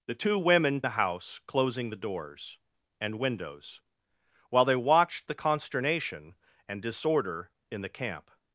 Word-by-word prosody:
The - - -5
two 210 -1 +1
women 170 -6 +5
the 130 - 0
house, 90 -6 -2
closing 130 -3 0
the 110 - -8
doors - - -9 0.4
and 110 0 -4
windows, 110 - -5 0.7
while 125 +1 +7
they 130 -1 +4
watched 160 +7 +4
the 150 - -3
consternation 150 - -1 0.3
and 100 0 -7
disorder 150 +7 -1 0.2
in - - -7
the - - -6
camp. - - -8
130 Hz, 140 wpm, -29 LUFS, 110-155 Hz, 0.7 s, while